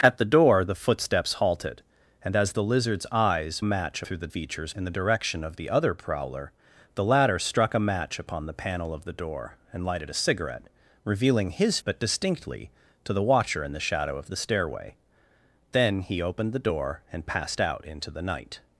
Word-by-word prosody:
At 125 Hz, -1 st, +9 dB
the 115 Hz, -, +2 dB
door 105 Hz, -, +8 dB
the 100 Hz, -, -3 dB
footsteps 85 Hz, -, +1 dB
halted, -, -, -1 dB, 0.4 s
and 95 Hz, -, -3 dB
as 100 Hz, -1 st, +3 dB
the 110 Hz, -, 0 dB
Lizard's 115 Hz, -3 st, +1 dB
eyes 90 Hz, -8 st, +2 dB
match 100 Hz, -4 st, -1 dB
through 95 Hz, -3 st, -7 dB
the 85 Hz, -, -7 dB
features 80 Hz, 0 st, -7 dB
in 95 Hz, -, -5 dB
the 90 Hz, -, -5 dB
direction 95 Hz, -3 st, 0 dB
of 80 Hz, 0 st, -8 dB
the -, -, -9 dB
other -, -, +3 dB
prowler 70 Hz, 0 st, -6 dB, 0.4 s
the 100 Hz, -, -1 dB
latter 135 Hz, +5 st, +5 dB
struck 110 Hz, -1 st, +2 dB
a 115 Hz, -, +3 dB
match 100 Hz, -6 st, -1 dB
upon 75 Hz, -, -7 dB
the 80 Hz, -, -8 dB
panel 85 Hz, -4 st, -5 dB
of 75 Hz, -, -11 dB
the -, -, -8 dB
door 80 Hz, -3 st, -8 dB, 0.2 s
and 90 Hz, -, -6 dB
lighted 90 Hz, -5 st, -4 dB
a 75 Hz, -, -1 dB
cigarette, -, -, -1 dB, 0.4 s
revealing 105 Hz, -1 st, +2 dB
his 205 Hz, -, +2 dB
but -, -, -3 dB
distinctly 170 Hz, -, -1 dB, 0.3 s
to -, -, -3 dB
the 100 Hz, 0 st, 0 dB
watcher 130 Hz, 0 st, +3 dB
in 70 Hz, -, -7 dB
the 75 Hz, -, -8 dB
shadow -, -, -1 dB
of -, -, -10 dB
the -, -, -8 dB
stairway. -, -, -2 dB, 0.8 s
Then 115 Hz, -7 st, +4 dB
he 90 Hz, -1 st, -3 dB
opened 110 Hz, +6 st, -2 dB
the 135 Hz, -, -2 dB
door -, -, -2 dB
and -, -, -9 dB
passed -, -, -3 dB
out -, -, 0 dB
into 75 Hz, 0 st, -9 dB
the 80 Hz, -, -9 dB
night. 90 Hz, -8 st, -6 dB
95 Hz, 195 wpm, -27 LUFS, 80-115 Hz, 0.8 s, At